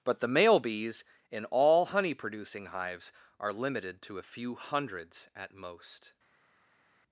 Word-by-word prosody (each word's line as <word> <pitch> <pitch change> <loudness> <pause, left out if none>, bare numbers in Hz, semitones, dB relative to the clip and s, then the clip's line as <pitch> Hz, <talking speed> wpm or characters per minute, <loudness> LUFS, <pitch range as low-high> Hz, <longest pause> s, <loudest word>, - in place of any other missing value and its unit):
But 125 - -1
the - - -1
male 210 - +7
bees 115 -2 -5 0.3
in - - -8
all 160 +5 +6
honey 195 -5 0
producing 105 -5 -10
hives 90 -1 -8 0.3
are 105 0 -3
limited 100 -7 -5
to 100 -3 -12
a - - -10
few 120 0 -9
hundreds 140 - -6
at - - -13
most." 90 -3 -17
110 Hz, 145 wpm, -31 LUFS, 95-140 Hz, 0.3 s, male